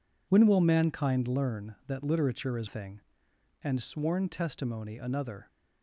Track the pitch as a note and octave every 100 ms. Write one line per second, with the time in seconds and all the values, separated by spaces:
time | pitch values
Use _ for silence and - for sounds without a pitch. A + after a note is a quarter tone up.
0 | _ _ _ G3+ A3 F#3+ E3+ E3 D#3+ -
1 | C#3 B2+ B2 C3 C3+ G#2+ G#2 G#2 - C3+
2 | C#3+ E3 C#3 A#2 C3+ A#2+ A2 A2 G2 G#2
3 | _ _ _ _ _ _ D3+ C3 - D#3
4 | D3+ F3+ F#3+ - E3 - B2 A2+ G#2+ A2
5 | B2 C#3 B2 G2+ - _ _ _